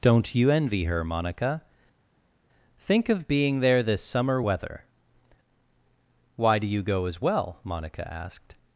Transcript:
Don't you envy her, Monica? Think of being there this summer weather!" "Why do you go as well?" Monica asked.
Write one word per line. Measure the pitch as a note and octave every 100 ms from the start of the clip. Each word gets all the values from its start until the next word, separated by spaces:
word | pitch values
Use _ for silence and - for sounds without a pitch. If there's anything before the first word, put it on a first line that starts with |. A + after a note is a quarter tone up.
Don't | B2 A#2 -
you | A#2+ B2+
envy | D3+ C#3+ G2+
her, | E2+ E2+
Monica? | E2 E2 F2 - B2 D#3 _ _ _ _ _ _ _ _ _ _ _ _
Think | - G#3+ A3+
of | G3+ D#3
being | C#3+ C#3+ C3+
there | B2+ B2+
this | A2 G2+
summer | - B2 B2+ C3
weather!" | A2 F#2 - - _ _ _ _ _ _ _ _ _ _ _ _ _ _ _
"Why | - A2+ G#2+
do | G#2
you | G#2
go | F#2+ F#2+ F2+
as | E2+
well?" | C#3 G3+ F2 -
Monica | - E2+ D#2+ - -
asked. | E2 E2+ - _ - _